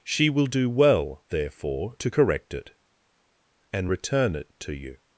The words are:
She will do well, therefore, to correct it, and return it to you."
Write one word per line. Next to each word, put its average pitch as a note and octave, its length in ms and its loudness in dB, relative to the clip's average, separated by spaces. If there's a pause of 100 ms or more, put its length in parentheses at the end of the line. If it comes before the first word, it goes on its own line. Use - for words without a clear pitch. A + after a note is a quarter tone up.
She - 260 2
will C#3+ 180 2
do B2+ 220 0
well, A#2 600 4
therefore, D2 680 -4
to - 120 -4
correct G2+ 460 0
it, C#2+ 200 -12 (1000)
and F#2 180 -4
return G#2+ 460 -2
it C#2+ 140 -8 (120)
to - 120 -10
you." C2+ 260 -12 (180)